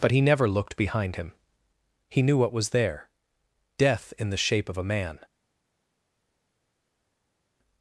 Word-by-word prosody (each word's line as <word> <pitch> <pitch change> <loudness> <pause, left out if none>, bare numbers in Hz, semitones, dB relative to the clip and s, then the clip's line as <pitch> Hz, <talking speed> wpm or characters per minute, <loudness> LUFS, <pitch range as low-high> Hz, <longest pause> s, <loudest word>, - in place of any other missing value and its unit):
But - - +3
he 130 - +5
never 135 -4 +5
looked 100 0 -3
behind 105 -4 -2
him; 85 -1 -10 0.7
he 135 - +1
knew 140 +2 +4
what 120 -1 +2
was 110 -2 -1
there, 115 -11 -1 0.7
death 140 -4 +1
in 110 -3 -4
the 95 - -4
shape 105 -2 +1
of 95 - -9
a 90 - -4
man! 95 -7 -4
110 Hz, 140 wpm, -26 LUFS, 95-125 Hz, 0.7 s, he